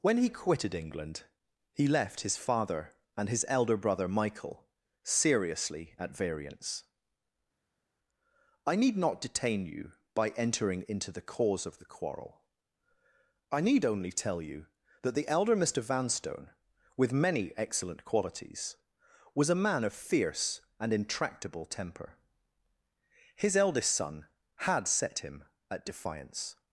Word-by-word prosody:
When 215 +5 +5
he 245 0 +5
quitted 170 - 0
England, 80 -2 -8 0.5
he 145 - +3
left 155 +2 +2
his 100 -1 +1
father 110 -10 -1 0.2
and 105 0 -2
his 120 -1 +2
elder 120 -4 +3
brother 95 -1 +1
Michael 105 +2 -2 0.4
seriously 80 +1 +2
at - - -8
variance. 75 -3 -4 1.8
I - - +4
need 245 +1 +5
not 165 -4 +1
detain 115 -7 -1
you 75 - -11 0.2
by 110 -1 +2
entering 110 -6 0
into 100 -2 -3
the - - -9
cause - - 0
of - - -10
the - - -22
quarrel. - - -9 1.1
I 140 - +3
need 245 - +5
only 95 -4 0
tell 90 -1 -1
you 75 0 -11 0.4
that 125 -1 -1
the 145 +1 0
elder 200 +9 +5
Mister 165 - +2
Vanstone, 130 0 -1 0.5
with 130 -1 +3
many 145 - +2
excellent - - -3
qualities, - - -2 0.6
was 145 +4 +4
a 180 +3 +4
man 200 - +3
of 105 - 0
fierce - - 0 0.2
and 110 0 +1
intractable 100 -5 -3
temper. 90 -4 -9 1.2
His 205 -1 +2
eldest 195 -1 +5
son 75 +1 -2 0.4
had - - +2
set - - +3
him 70 0 -12 0.3
at - - -7
defiance - - -7
115 Hz, 130 wpm, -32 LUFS, 90-155 Hz, 1.8 s, When